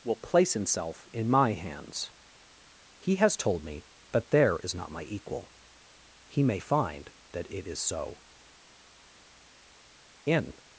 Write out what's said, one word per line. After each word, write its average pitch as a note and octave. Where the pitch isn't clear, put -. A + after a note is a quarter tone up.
will A2+
place -
himself F2
in A#2
my B2+
hands. D#2
He F#3+
has G#3
told F2
me D2+
that -
there A#2+
is F2+
not F2
my D#2+
equal; -
he -
may A2
find D2
that E2+
it F#2
is D#2+
so. -
In D3+